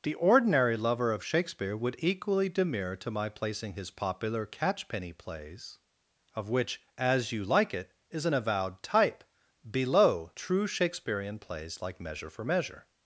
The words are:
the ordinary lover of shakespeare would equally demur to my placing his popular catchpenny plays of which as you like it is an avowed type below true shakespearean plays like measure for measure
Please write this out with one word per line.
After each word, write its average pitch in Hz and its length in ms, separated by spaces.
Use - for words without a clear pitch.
the 151 120
ordinary 170 600
lover 117 340
of 107 120
shakespeare 110 540
would 120 220
equally 190 500
demur 127 460
to 113 160
my 107 180
placing 107 460
his 92 160
popular 110 560
catchpenny 107 680
plays 80 640
of 104 140
which 120 320
as 127 340
you 104 140
like 180 260
it 92 200
is 156 160
an 165 80
avowed 101 480
type - 420
below 127 640
true 196 320
shakespearean 107 720
plays 82 460
like 92 180
measure 80 300
for - 120
measure 160 440